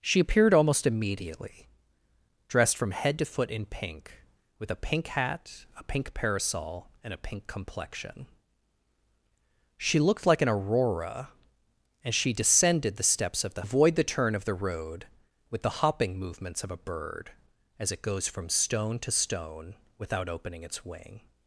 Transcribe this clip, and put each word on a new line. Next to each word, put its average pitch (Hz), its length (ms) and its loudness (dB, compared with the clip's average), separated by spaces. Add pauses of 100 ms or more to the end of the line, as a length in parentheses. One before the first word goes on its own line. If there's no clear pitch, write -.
She - 180 2
appeared 214 340 6
almost 151 340 6
immediately, 101 800 -4 (800)
dressed 120 280 6
from 104 160 -2
head 147 280 0
to 156 60 2
foot - 260 -2
in 107 160 -4
pink - 440 -10 (460)
with - 140 -8
a - 40 0
pink - 320 -2
hat, - 580 -6 (120)
a - 60 -16
pink - 320 -4
parasol, 87 720 -2 (140)
and 107 100 -8
a 90 100 -12
pink - 240 -10
complexion, - 800 -10 (1500)
she - 220 -2
looked 160 300 2
like 160 160 6
an 131 60 4
aurora, 107 800 0 (760)
and 123 100 -2
she 123 200 0
descended 117 640 4
the - 60 -2
steps - 400 2
of 98 120 -6
the 104 80 -6
avoid 139 360 4
the 160 80 2
turn 113 300 0
of 101 100 -4
the 107 80 -2
road 85 540 -4 (440)
with 113 120 -6
the - 180 -4
hopping 104 380 2
movements 92 440 -8
of 98 80 -10
a 90 60 -6
bird, 80 540 -10 (480)
as 104 120 -2
it 90 120 -8
goes 98 260 -2
from 87 220 -8
stone 110 480 0
to - 120 -6
stone, 82 680 -4 (200)
without 92 320 -4
opening 85 340 -8
its - 220 -10
wing. 90 380 -14 (240)